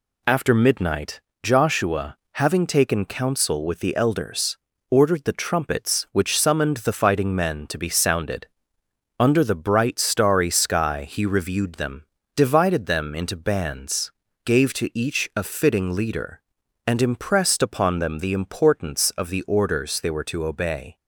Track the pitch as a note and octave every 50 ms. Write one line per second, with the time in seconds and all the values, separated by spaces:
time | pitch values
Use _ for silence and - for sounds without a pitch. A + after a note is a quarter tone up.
0 | _ _ _ _ _ A#2+ B2+ C3 - - A#2+ A2+ A#2 C3 C#3 - F2+ E2 D#2 D2
1 | D2+ - - - _ _ _ _ - G#2 B2 C3 D3+ D#3+ - - G#2 F2 D#2+ D2+
2 | C#2 D2 - _ _ _ _ - C#3 D3+ F#3 F#3 F3 - - D3 C3+ - B2 G#2
3 | F#2+ - - - B2+ C3 C3+ - - - D#2+ D2+ D2+ E2 F2 - - F#2 - -
4 | A#2 A#2 G2 F#2 D#2 G#1+ - - - - - _ _ _ _ _ _ _ B2+ C3
5 | D3 D3+ F3 D3+ _ - - - - - - E3+ D3 - D3 - _ - - -
6 | - _ _ G3 G3 - - - - D3+ D3+ D#3 D3+ D3+ D3 A#2 - A#2 G#2 -
7 | A2+ G2+ G2 F#2+ G2 G2 F#2+ F2+ E2+ D#2+ D2+ D2 D2+ - - D#2 E2+ E2 - -
8 | - F#2+ E2 E2+ D#2 C#2 - - - _ _ _ _ _ _ _ _ _ _ _
9 | _ _ _ - A#2+ C3+ D3 E3 D3+ A2+ G2 D#2+ D#2+ G2+ G2+ G#2+ A2+ B2 - -
10 | - - - - A2 G2+ G2 F#2 F2 F2 - - - - F#2 E2+ D#2+ D2+ D2 C#2+
11 | C#2+ - - - G#2 G2 G2 G2 E2+ F#2 F#2 G2+ G2+ F2+ E2 - D2+ C2+ C2+ C#2
12 | - _ _ _ _ _ _ - C#3+ B2+ C#3 D#3 F3 F#3+ F3+ D3 F#2+ - E2+ D#2+
13 | D2+ D2+ D2 D#2+ F2 - G2 D#2+ D#2+ G#2 G2+ G2 F2 D2+ C2+ C2 C2+ C#2 - -
14 | - - _ _ _ _ _ _ _ - A#2 B2+ C3+ B2+ - - A#2 - _ A#2
15 | A#2 C#3+ - - - - _ G#2+ F#2+ - - - - D3 - G2+ F#2 F2+ F2+ F#2
16 | A2+ A2+ - D2 A1 - - _ _ _ _ _ _ _ _ _ _ A#2+ A#2+ A#2+
17 | C3 B2 A#2+ - - - G3 G3 F3+ - - - C3 - - - G2+ F#2 F2+ F2
18 | E2+ D#2+ D#2 D#2 E2+ F#2+ F#2+ G2 F#2+ _ - - D#3+ D3+ D3 _ - D2+ C#2+ -
19 | - - - - F#2+ E2 F#2 F#2+ - - G2+ G#2 G2+ F2 E2 C#2+ C2+ C2 - -
20 | - E2+ D#2 D2+ D2 - - E2+ D#2 D#2+ D2+ - F2 E2 D#2+ C#2 A#1+ - - _
21 | _